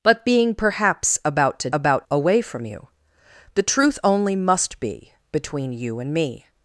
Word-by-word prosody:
But 230 +1 +4
being 235 -2 +3
perhaps 205 -3 +2
about 145 -3 +1
to 130 - -3
about, 145 -3 +1
away 175 +11 +3
from 125 - -9
you, 105 -2 -14 0.7
the 200 - +2
truth 275 +6 +2
only 200 0 +2
must 185 -1 +1
be - - -9 0.2
between 145 -4 -5
you 120 0 -7
and 140 +4 -7
me. 155 -7 -3
165 Hz, 165 wpm, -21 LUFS, 140-210 Hz, 0.7 s, But